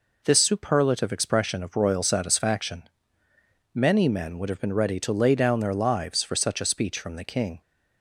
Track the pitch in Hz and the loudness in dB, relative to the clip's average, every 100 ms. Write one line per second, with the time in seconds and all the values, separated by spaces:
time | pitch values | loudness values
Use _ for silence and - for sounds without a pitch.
0 | _ _ - 143 - 208 - 147 139 123 | _ _ 2 4 4 0 2 2 4 2
1 | 101 101 - 113 104 95 90 113 101 92 | -2 -4 2 2 2 -6 -6 0 2 2
2 | 87 98 92 - 110 107 - 87 - _ | 0 -2 0 0 0 -2 -6 -10 -16 _
3 | _ _ _ _ _ _ _ 120 135 208 | _ _ _ _ _ _ _ 0 2 4
4 | 165 98 82 87 98 95 104 98 107 92 | 2 0 -4 -6 -6 -4 -2 0 0 -2
5 | - 104 123 135 123 120 104 98 117 110 | -4 2 2 4 2 2 -2 0 0 -2
6 | 85 - - - - - 85 - 104 - | -4 -6 -4 -2 -2 -2 -6 -2 -4 -4
7 | - 82 90 131 101 82 _ _ _ _ | -10 -12 -6 -4 -4 -6 _ _ _ _